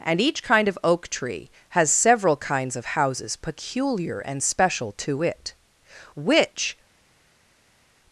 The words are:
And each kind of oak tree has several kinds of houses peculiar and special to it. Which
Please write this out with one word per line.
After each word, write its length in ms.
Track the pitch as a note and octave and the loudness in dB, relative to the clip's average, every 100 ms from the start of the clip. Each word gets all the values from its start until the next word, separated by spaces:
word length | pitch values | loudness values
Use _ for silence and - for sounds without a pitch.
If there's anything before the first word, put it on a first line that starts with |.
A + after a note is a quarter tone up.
And 180 | - E3+ | 0 0
each 220 | C4+ D#4+ | 0 -2
kind 260 | - A3 G#3 | 2 2 2
of 120 | F3 | 0
oak 260 | E3 F3 - | 2 2 -2
tree 420 | - B2+ F2+ - - _ | -8 -6 -8 -12 -20 _
has 220 | F3+ D#3 | 2 2
several 440 | - A3+ A#3+ F#3 | 4 4 6 4
kinds 400 | C#3+ - C3+ C3 | 2 0 -2 -2
of 220 | B2 - D#3+ | -6 -4 0
houses 380 | C#3 B2+ A2 | 0 0 -8
peculiar 840 | - - - - B3 C#4 A3 D#3+ G2+ | -8 -8 -10 -8 -2 -2 -2 -4 -6
and 220 | - C#3 | -6 -4
special 500 | - - F#3 - A2 | -2 2 2 2 -6
to 300 | - - C#3 | -6 -4 -2
it. 320 | E3 - - _ _ _ _ - - | -2 -4 -14 _ _ _ _ -20 -18
Which 640 | - D#3+ D#4 - - - - _ _ _ _ _ _ _ _ _ _ _ _ _ | -6 2 2 2 -4 -8 -10 _ _ _ _ _ _ _ _ _ _ _ _ _